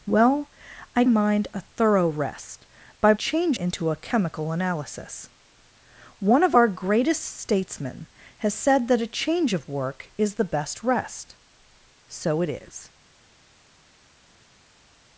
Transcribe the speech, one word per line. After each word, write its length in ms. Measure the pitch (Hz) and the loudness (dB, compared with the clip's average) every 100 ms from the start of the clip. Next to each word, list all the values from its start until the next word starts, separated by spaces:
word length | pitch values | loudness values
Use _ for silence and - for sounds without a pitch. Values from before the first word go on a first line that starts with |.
| - | 2
"Well, 420 | 208 240 294 294 - - - - | 4 4 2 -4 -16 -20 -20 -4
I 80 | 240 247 | 2 4
mind 420 | 220 208 208 208 | 4 4 0 -2
a 80 | 196 | -8
thorough 480 | - - 220 202 170 | -12 0 4 4 2
rest 580 | 151 135 - - - - - - - | 0 -4 -6 -18 -20 -20 -20 -20 2
by 140 | 214 | 4
change 460 | 214 - 320 359 | 4 2 0 0
into 360 | 247 180 - 160 | 0 -2 -2 -2
a 60 | 151 | -2
chemical 560 | - 233 170 - 156 | -2 0 0 -4 -4
analysis. 800 | 165 185 165 143 - - - - _ _ _ _ _ _ - - - | -2 -2 -4 -6 -12 -14 -16 -18 _ _ _ _ _ _ -20 -20 -4
One 240 | 190 262 | 2 4
of 100 | 349 | 6
our 140 | 247 233 | 6 4
greatest 720 | 180 185 214 254 320 - - | 0 0 2 2 -2 -6 -14
statesmen 680 | - 196 190 - 135 - 160 - - - | -2 -2 -2 -8 -8 -8 -16 -20 -20 -4
has 160 | 208 | -4
said 340 | - - 269 240 | 0 2 2 2
that 140 | 247 | 0
a 60 | 226 | 0
change 460 | - - 339 294 | -4 -2 0 0
of 140 | 180 - | -2 -4
work 420 | 139 131 - - - | -4 -4 -6 -16 -4
is 180 | 208 202 | -4 -2
the 80 | |
best 400 | 190 147 151 - | -2 -2 -4 -4
rest. 520 | 233 240 - - - - _ _ _ _ _ _ _ | 0 0 -2 -14 -18 -20 _ _ _ _ _ _ _
So 340 | - 170 156 | -6 -2 -2
it 80 | 175 | -2
is. 420 | 123 - - - _ _ _ _ _ _ _ _ _ _ _ _ _ _ _ _ _ _ _ _ _ _ | -6 -12 -20 -20 _ _ _ _ _ _ _ _ _ _ _ _ _ _ _ _ _ _ _ _ _ _